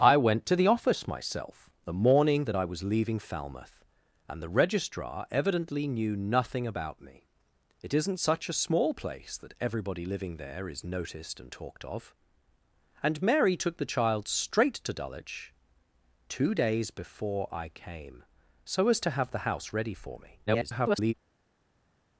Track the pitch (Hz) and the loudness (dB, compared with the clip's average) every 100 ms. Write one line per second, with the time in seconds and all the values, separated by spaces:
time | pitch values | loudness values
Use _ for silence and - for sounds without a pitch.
0 | 123 147 117 107 - 180 185 233 262 - | 10 8 6 4 2 4 4 4 2 0
1 | - 67 - - - - - _ - 87 | -4 -8 -6 -6 -8 -14 -20 _ -6 2
2 | 117 139 151 147 131 98 90 87 98 110 | 6 8 6 2 2 0 -2 -4 0 0
3 | 113 110 - 82 71 65 - _ _ _ | 2 -2 -4 -8 -8 -12 -16 _ _ _
4 | _ _ - 80 82 101 180 202 - - | _ _ -12 -8 -2 2 2 0 -4 -8
5 | 64 76 - 127 165 175 165 147 147 117 | -8 -8 -4 -2 0 -2 -2 -4 -2 -2
6 | 110 101 98 123 123 127 120 98 78 - | 0 -2 2 0 0 -4 -4 -4 -8 -10
7 | - - _ _ _ _ _ _ - 147 | -20 -20 _ _ _ _ _ _ -2 0
8 | 160 185 - 165 - - - 165 294 - | 0 -2 0 0 -2 -6 0 2 2 -2
9 | 85 67 - - - - 117 110 98 85 | -8 -8 -12 -14 -14 -6 -2 -2 -2 -4
10 | 87 98 92 80 71 78 95 71 87 92 | -4 -4 -4 -8 -10 -8 -8 -8 -6 -4
11 | 82 80 78 - 64 - 73 - 65 104 | -4 -10 -12 -14 -14 -12 -12 -12 -8 -8
12 | - _ _ _ _ _ _ _ _ _ | -10 _ _ _ _ _ _ _ _ _
13 | 147 151 190 302 208 180 170 - 143 - | -2 2 2 4 4 2 -2 -2 -4 2
14 | 113 107 - - - - 269 - - 82 | 2 2 -2 -4 0 4 4 2 -6 -6
15 | 67 65 - - - _ _ _ _ _ | -6 -8 -12 -14 -14 _ _ _ _ _
16 | _ _ _ - 151 196 113 110 110 - | _ _ _ 0 2 2 2 2 -2 -8
17 | - - 104 101 95 85 80 - - 82 | -14 -6 -4 -4 -4 -6 -10 -12 -12 -12
18 | 69 64 - _ _ _ - - 214 226 | -12 -16 -20 _ _ _ -4 2 4 4
19 | 170 131 127 110 - 80 - 107 113 95 | 2 0 0 0 -2 -2 -2 -4 -2 -6
20 | - 62 - - 107 110 - 117 123 - | -10 -14 -16 -8 0 0 0 -2 0 2
21 | 110 113 _ _ _ _ _ _ _ _ | 2 0 _ _ _ _ _ _ _ _
22 | _ | _